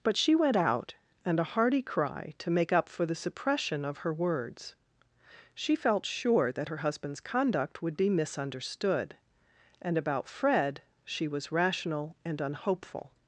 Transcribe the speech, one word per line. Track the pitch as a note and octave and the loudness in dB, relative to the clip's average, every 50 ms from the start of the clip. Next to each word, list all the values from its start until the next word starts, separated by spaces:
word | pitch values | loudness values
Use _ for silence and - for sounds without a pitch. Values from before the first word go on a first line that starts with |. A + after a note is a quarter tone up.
| _ | _
But | A3+ G#3 | 0 0
she | - - - D#4 | 2 4 4 4
went | D#4+ D#4+ C#4+ A#3+ | 6 6 4 4
out | G3 E3+ C3 A#2 A#2+ - - - _ _ _ _ _ _ | 4 4 4 2 0 -2 -8 -16 _ _ _ _ _ _
and | F#3 E3+ D#3+ | 0 2 2
a | E3 | 0
hearty | - - A3+ A3+ B3+ C#4 C4+ | 0 2 2 2 4 2 0
cry | B3+ - - F3 D3 C3 C#3+ C#3+ - - - _ | -2 -2 0 0 0 0 -2 -8 -10 -10 -12 _
to | - E3+ | -2 0
make | E3+ F3 E3+ - F#3 | 2 2 2 4 4
up | E3+ - - | 2 2 2
for | - - F3 | -2 -2 -2
the | D#3+ E3 | -2 -2
suppression | - - F3+ - - - C4+ C#4 C#4+ - - D#3 D3 C#3+ | -4 -4 -8 -8 -4 -2 -2 0 0 -2 -4 -4 -4 -4
of | C#3+ C#3+ - | -6 -6 -4
her | - E3+ D#3 | -4 -4 -2
words. | D#3 F3 F3+ E3 C#3 A#2 A#2+ - - - - - _ _ _ _ _ _ _ _ _ _ - - - - _ _ | 0 0 0 0 -2 -2 -6 -10 -14 -16 -18 -18 _ _ _ _ _ _ _ _ _ _ -20 -20 -20 -20 _ _
She | - - - D4+ | -6 0 0 0
felt | - - B3 G#3 F#3+ - | 2 4 2 2 2 0
sure | - - - - B3 A#3 G3+ C3+ B2 | -4 -8 -2 2 2 4 4 4 2
that | C3 C#3 D3 | 0 -4 -4
her | D#3 D#3 D3 | -4 -6 -2
husband's | D3+ D3+ D3+ - - C#3+ C#3+ - | -2 -2 -2 -2 -8 -8 -8 -10
conduct | _ - - B3 C4+ C4 F#3+ D3 C3 - _ - | _ -2 0 2 2 2 2 0 -2 -2 _ -6
would | - E3 D3+ | -6 -4 0
be | - F#3+ G3+ | 2 2 4
misunderstood, | G3 E3 D#3 - - D#3 C#3 C#3 C3+ B2+ - - - _ - G3 F3 C3 G2+ - - _ _ _ _ _ _ _ _ _ _ _ _ _ | 4 2 2 0 -2 -6 -4 -4 -6 -8 -8 -10 -6 _ 0 2 2 2 0 -4 -10 _ _ _ _ _ _ _ _ _ _ _ _ _
and | - F3+ E3+ | -4 0 0
about | D#3+ D3+ D#3 C#3+ C3 - - | 0 0 0 -2 -2 -4 -6
Fred | - - - C#4 C#4 F#3 C#3+ C#3+ C#3 - _ _ _ _ _ | -6 0 2 4 4 4 4 2 -2 -6 _ _ _ _ _
she | - - - E3 | -10 -4 -4 -2
was | D3+ C#3+ C#3+ C#3 - | -2 -2 -4 -4 -2
rational | D#3 E3 F3 F#3 F3+ - - E3 D#3 D3 D3 D#3+ - _ _ | 2 2 2 2 2 -2 -4 -2 -2 -2 -4 -6 -10 _ _
and | E3+ D#3 D3 | -6 -2 -2
unhopeful. | D3 C#3 D3 - - G3+ F#3 F3+ - - - - - - _ _ _ | -2 -4 -4 -2 0 0 0 0 -2 -12 -10 -12 -12 -12 _ _ _